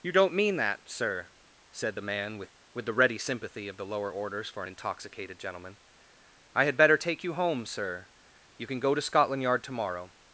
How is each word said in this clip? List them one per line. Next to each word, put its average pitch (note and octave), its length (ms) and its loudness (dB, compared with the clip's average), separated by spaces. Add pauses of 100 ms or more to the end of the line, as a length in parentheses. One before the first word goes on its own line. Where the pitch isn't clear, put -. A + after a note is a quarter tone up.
'You F3 80 -4
don't F#3 220 6
mean G3+ 220 2
that, A2 340 -2
sir,' F#2+ 380 -4 (420)
said G#2+ 280 -4
the G2+ 60 -4
man, G2+ 360 -6
with F#2+ 140 -10 (220)
with A#2+ 120 -8
the A2+ 80 -2
ready A#2+ 240 6
sympathy G#2+ 500 -6
of F#2+ 80 -10
the G2 100 -8
lower G2+ 240 -4
orders G2+ 400 -4
for G2 140 -8
an F#2 60 -8
intoxicated F#2+ 720 -10
gentleman. F#2 400 -10 (760)
'I C3+ 120 4
had C#3 120 2
better D#3 200 8
take E3 260 -4
you E3+ 120 -4
home, D#3 300 0
sir; F#2 440 -6 (480)
you A#2 100 -8
can C3 140 -4
go C#3 120 2
to D3 80 2
Scotland C3+ 420 2
Yard B2 200 2
tomorrow. F#2 480 -6 (220)